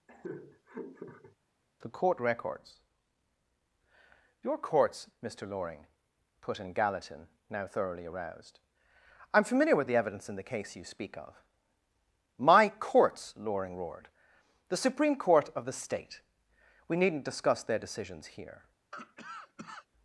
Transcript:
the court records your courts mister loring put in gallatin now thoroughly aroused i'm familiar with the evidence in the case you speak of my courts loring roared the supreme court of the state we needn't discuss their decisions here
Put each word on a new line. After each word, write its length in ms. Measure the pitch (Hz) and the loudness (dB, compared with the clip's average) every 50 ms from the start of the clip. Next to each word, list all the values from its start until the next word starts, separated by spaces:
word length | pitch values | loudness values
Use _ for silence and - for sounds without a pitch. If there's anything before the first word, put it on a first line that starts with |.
| _ - - - - - - - - - - _ _ _ - - - - - - - - - - - - _ _ _ _ _ _ _ _ _ _ | _ -20 -20 -14 -12 -12 -12 -12 -14 -20 -20 _ _ _ -14 -14 -14 -14 -14 -16 -16 -18 -18 -20 -20 -20 _ _ _ _ _ _ _ _ _ _
the 80 | - 120 | -16 -16
court 300 | - - 185 185 170 - | -6 -2 0 0 0 2
records 580 | 120 120 117 - - 82 67 - _ - - _ _ _ _ _ _ _ _ _ _ _ _ _ _ _ _ _ _ _ _ _ _ _ _ _ - _ - _ _ _ _ _ - | 0 0 0 0 -4 -8 -10 -10 _ -20 -20 _ _ _ _ _ _ _ _ _ _ _ _ _ _ _ _ _ _ _ _ _ _ _ _ _ -20 _ -20 _ _ _ _ _ -4
your 120 | 240 302 | -2 -2
courts 540 | 302 - - - 147 120 104 - - - - _ _ | -2 -2 2 4 4 4 4 2 -8 -16 -18 _ _
mister 280 | - 113 - - 113 | -10 -10 -10 -8 -10
loring 400 | 98 101 98 90 82 80 73 78 _ _ _ _ _ _ _ _ _ _ _ | -8 -6 -6 -6 -6 -8 -12 -20 _ _ _ _ _ _ _ _ _ _ _
put 200 | - - 110 - | -6 -6 -6 -6
in 140 | 101 90 87 | -6 -6 0
gallatin 540 | 113 107 101 98 87 - - 76 69 85 _ _ _ _ _ | 0 2 2 0 -2 -8 -12 -18 -18 -20 _ _ _ _ _
now 160 | 107 104 98 | -8 -8 -8
thoroughly 400 | 90 - 113 98 92 87 85 85 | -6 -4 -4 -4 -4 -4 -8 -10
aroused 540 | 82 82 92 85 82 87 - - - _ - _ _ _ _ _ _ _ _ _ - - - - _ - | -10 -8 -8 -8 -8 -12 -14 -20 -20 _ -20 _ _ _ _ _ _ _ _ _ -20 -20 -20 -10 _ 2
i'm 100 | 208 208 | 2 2
familiar 320 | - 240 262 311 330 269 | 4 2 2 4 4 4
with 120 | 156 131 | 2 4
the 100 | 113 120 | 4 2
evidence 320 | 117 104 107 98 98 - - | 2 2 2 -4 -6 -10 -10
in 80 | 104 | -10
the 140 | 98 95 - | -10 -8 -6
case 260 | 127 107 95 - - | -6 -6 -6 -8 -12
you 80 | 98 85 | -14 -14
speak 320 | - - - 107 - - | -16 -10 -10 -10 -10 -10
of 260 | - 73 - - - _ _ _ _ _ _ _ _ _ _ _ _ _ _ _ _ _ _ _ | -14 -16 -16 -20 -20 _ _ _ _ _ _ _ _ _ _ _ _ _ _ _ _ _ _ _
my 320 | - 120 156 175 208 220 202 | 2 8 10 10 10 8 6
courts 640 | - - - - - 254 180 - - - - - - | 2 -6 -8 4 6 8 8 6 4 -4 -16 -16 -14
loring 440 | 107 104 110 101 98 95 92 90 90 | -6 -4 -2 -2 -2 -2 -4 -6 -8
roared 320 | 90 80 - 87 - - _ _ _ _ _ _ _ _ _ _ _ _ | -8 -8 -8 -12 -18 -20 _ _ _ _ _ _ _ _ _ _ _ _
the 80 | 185 | -4
supreme 420 | 175 - 262 262 - 302 302 285 285 | 0 0 0 2 2 2 2 2 0
court 300 | - 180 170 151 143 - - | 4 6 6 6 6 4 -8
of 80 | 135 117 | -8 -8
the 80 | 127 | -8
state 480 | 127 - - - 117 90 - _ - - _ _ _ _ _ _ _ _ _ _ _ _ _ | -8 -8 -6 -6 -6 -6 -6 _ -20 -20 _ _ _ _ _ _ _ _ _ _ _ _ _
we 120 | - 165 175 | -2 2 2
needn't 260 | 185 196 160 143 - | 4 2 2 0 -6
discuss 400 | 135 127 - - 147 120 - - | -6 -8 0 2 2 2 2 0
their 140 | - 113 101 | -2 -2 -2
decisions 580 | 98 - - 120 98 90 92 78 76 - - | -2 -6 -8 -8 -8 -8 -10 -16 -16 -16 -16
here 300 | - - - - - _ _ _ _ _ _ - - - _ _ - - - - - - _ _ - - - - - - _ _ _ | -16 -16 -16 -16 -20 _ _ _ _ _ _ -16 -16 -16 _ _ -20 -16 -14 -14 -16 -16 _ _ -18 -16 -16 -16 -18 -20 _ _ _